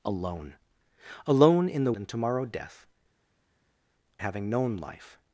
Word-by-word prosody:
Alone! 90 -7 -7 0.7
Alone 160 +6 +7
in 145 -6 -2
the 125 - +2
and 100 -2 -11
tomorrow 120 +4 -3
death, 115 - -12 1.3
having 100 +1 -6
known 120 -2 -1
life 80 -5 -15
115 Hz, 110 wpm, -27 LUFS, 95-130 Hz, 1.3 s, Alone